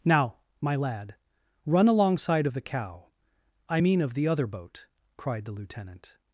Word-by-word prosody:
"Now, 150 -8 +4 0.3
my 145 -1 0
lad, 110 -7 -5 0.5
run 180 +8 +6
alongside 180 -8 +3
of 145 - -1
the 135 - -6
cow 100 -11 -8 0.6
I 165 -1 +1
mean 180 +1 +4
of 140 -6 -2
the 145 +4 -1
other 155 -5 +1
boat," 90 -4 -14 0.3
cried 115 -6 -6
the 110 - -10
lieutenant. 100 -3 -14
140 Hz, 160 wpm, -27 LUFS, 105-165 Hz, 0.6 s, run